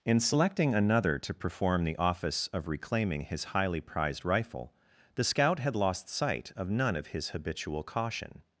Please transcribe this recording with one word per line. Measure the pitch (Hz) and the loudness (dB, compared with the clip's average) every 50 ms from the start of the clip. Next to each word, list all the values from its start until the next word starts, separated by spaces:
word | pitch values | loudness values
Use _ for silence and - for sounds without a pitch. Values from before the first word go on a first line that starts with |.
| _ | _
In | 117 117 117 | 4 4 4
selecting | 117 - 147 147 165 190 - - 165 139 113 | 4 4 2 4 2 2 2 2 2 4 4
another | 104 104 104 110 117 101 87 73 69 | 4 4 6 4 4 4 2 0 0
to | - - 92 | -2 -6 -8
perform | - - 90 - - 98 92 90 90 85 | -4 -4 -6 -2 0 2 2 4 4 2
the | 80 78 | 0 2
office | - 87 90 87 - - 80 71 - - - | 2 2 2 2 2 -2 -2 -2 -2 -6 -4
of | - 92 78 | -4 -6 -2
reclaiming | 85 78 73 - - 117 113 110 98 78 73 | -2 -4 -4 -2 -2 0 0 2 0 0 -2
his | 73 - 78 76 - - - | -2 -4 -6 -6 -6 -2 0
highly | 98 95 92 87 80 | 0 0 2 0 -2
prized | - - - 85 76 76 69 - - | -4 -4 -2 -2 0 0 -2 -4 0
rifle, | 87 92 110 113 - - 64 60 - _ _ _ _ _ _ _ _ _ | 0 0 0 0 -2 -8 -10 -10 -12 _ _ _ _ _ _ _ _ _
the | - 120 | -2 -2
scout | - - - 143 156 185 151 | 0 2 4 4 2 2 0
had | 123 143 117 | -2 -2 0
lost | 104 101 95 92 - - - | 2 2 2 0 -2 -8 -10
sight | - - 151 139 82 60 - - - | -4 -2 -2 -2 -2 -4 -6 -10 -8
of | - 95 90 | -8 -4 -2
none | 104 117 135 123 92 | 0 0 0 0 0
of | 76 73 | -2 -4
his | - - 82 - - | -4 -6 -6 -6 -4
habitual | - 87 76 82 78 - - 80 76 76 76 | -8 -6 -4 -4 -6 -4 -6 -4 -4 -4 -6
caution. | - - 113 113 117 - - - - - 73 _ _ _ _ | -4 -4 -4 -4 -4 -6 -8 -10 -12 -14 -20 _ _ _ _